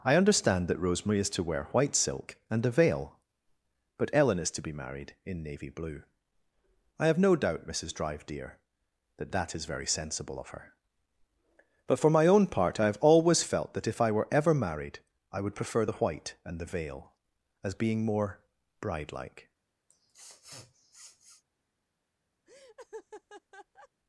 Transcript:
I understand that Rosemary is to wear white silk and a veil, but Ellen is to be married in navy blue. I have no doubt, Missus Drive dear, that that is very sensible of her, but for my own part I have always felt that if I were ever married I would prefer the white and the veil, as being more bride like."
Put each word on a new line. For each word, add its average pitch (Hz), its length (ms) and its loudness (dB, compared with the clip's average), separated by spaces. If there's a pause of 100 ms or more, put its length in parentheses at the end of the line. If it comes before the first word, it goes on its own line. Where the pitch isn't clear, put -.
I 131 120 6
understand 127 520 4
that 92 120 0
Rosemary 92 400 2
is 98 120 0
to 95 120 -2
wear 78 220 -2
white 135 300 0
silk - 420 -2 (120)
and 113 160 0
a 123 60 2
veil, 107 480 0 (800)
but - 140 0
Ellen 127 260 2
is 80 120 -4
to - 100 -8
be 78 120 -8
married 69 420 -10 (120)
in 87 160 -8
navy 73 260 -10
blue. 76 320 -8 (960)
I 151 80 0
have 160 140 4
no 190 160 6
doubt, 95 320 -2
Missus 82 260 -8
Drive 76 320 -6
dear, 69 320 -10 (600)
that 73 140 -8
that 90 220 -2
is 82 120 -8
very 69 200 -8
sensible 73 540 -6
of 64 100 -14
her, - 260 -18 (1120)
but - 140 2
for 156 100 4
my 156 180 6
own 202 200 6
part 90 320 0
I 107 60 2
have 104 160 0
always 165 420 6
felt - 300 -4
that - 140 -4
if 110 120 -4
I 113 100 4
were 107 220 0
ever 151 220 2
married 78 460 -4 (340)
I 98 80 -6
would 101 140 -4
prefer 113 300 -2
the 107 140 -2
white 87 400 -4 (100)
and 85 140 -8
the 85 120 -8
veil, 73 420 -8 (500)
as 98 100 -4
being 110 320 0
more 104 380 -2 (380)
bride 78 320 -6
like." - 360 -14 (4000)